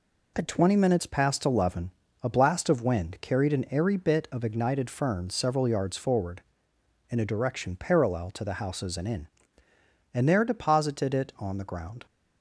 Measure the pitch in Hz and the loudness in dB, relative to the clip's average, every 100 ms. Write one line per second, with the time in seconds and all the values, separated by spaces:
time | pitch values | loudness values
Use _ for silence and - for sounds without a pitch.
0 | _ _ _ - 165 - 175 202 190 175 | _ _ _ -6 -4 4 4 6 4 2
1 | - - 139 - 143 117 92 87 90 _ | 0 0 2 2 0 2 2 -2 -10 _
2 | _ _ 123 120 139 175 - 135 117 117 | _ _ -2 4 4 4 0 2 2 0
3 | 82 87 - 131 143 143 - 135 180 196 | -2 -10 -2 0 2 0 -2 -2 0 0
4 | 175 156 - 123 117 113 117 139 123 - | 0 0 -2 -6 -4 -2 0 0 -4 -2
5 | 139 92 90 - 127 135 123 110 95 - | -2 -2 -4 -4 -2 0 0 0 -2 -4
6 | - 120 87 87 _ _ _ _ _ _ | -2 0 -2 -10 _ _ _ _ _ _
7 | _ 120 107 107 127 - - 90 - 175 | _ -4 -2 -2 -2 -4 -10 -10 2 4
8 | 120 85 90 - 101 92 98 - 95 85 | 4 0 -8 -8 -8 -6 -6 -6 -8 -6
9 | 95 104 78 _ _ _ _ _ _ _ | -6 -6 -10 _ _ _ _ _ _ _
10 | _ 123 135 190 233 247 - 156 151 139 | _ 0 4 4 2 -2 2 4 2 -2
11 | 135 131 135 - 98 98 95 87 82 117 | 0 0 -2 -8 -6 -6 -6 -8 -8 -12
12 | - _ _ _ | -18 _ _ _